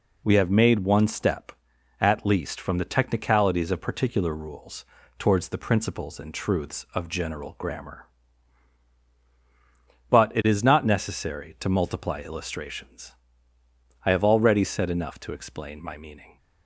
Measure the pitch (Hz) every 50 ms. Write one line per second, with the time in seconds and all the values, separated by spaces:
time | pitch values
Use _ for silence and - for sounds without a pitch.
0 | _ _ _ _ _ 107 104 101 95 87 98 104 117 120 120 104 92 95 101 104
1 | 107 104 - - - 95 - - _ - - _ _ _ _ _ _ _ _ _
2 | - 101 107 104 - 101 101 92 69 - - - - - 90 90 90 - - 135
3 | 127 - - 113 - - 113 107 104 98 87 87 82 87 92 82 - - - -
4 | 135 117 - 104 90 82 78 78 78 76 73 - - - - - - _ _ -
5 | - _ _ _ - 104 95 92 90 - - - - - 117 110 110 - - -
6 | 78 73 - - 80 78 76 - - - 98 82 71 71 - - - _ - 92
7 | 85 80 - 90 85 80 78 73 73 71 - _ - 85 73 - - - - -
8 | - _ _ _ _ _ _ _ _ _ _ _ _ _ _ _ _ _ _ _
9 | _ _ _ _ _ _ _ _ _ _ _ _ _ _ _ _ _ _ _ _
10 | _ _ 127 117 110 110 - 117 104 110 107 101 107 127 143 156 - 110 104 90
11 | - - 95 - - 80 73 73 73 78 - _ - 98 95 95 87 - - -
12 | - 90 73 73 73 80 80 76 - - - 82 76 71 - - - _ _ -
13 | - - _ _ _ _ _ _ _ _ _ _ _ _ _ _ _ _ _ _
14 | - 98 92 87 104 104 110 110 110 117 104 104 95 - - - 95 85 87 87
15 | 82 - - - - - 78 - - - _ - 76 73 76 76 80 80 78 76
16 | 78 78 73 76 - - _ _ _ _ _ _ _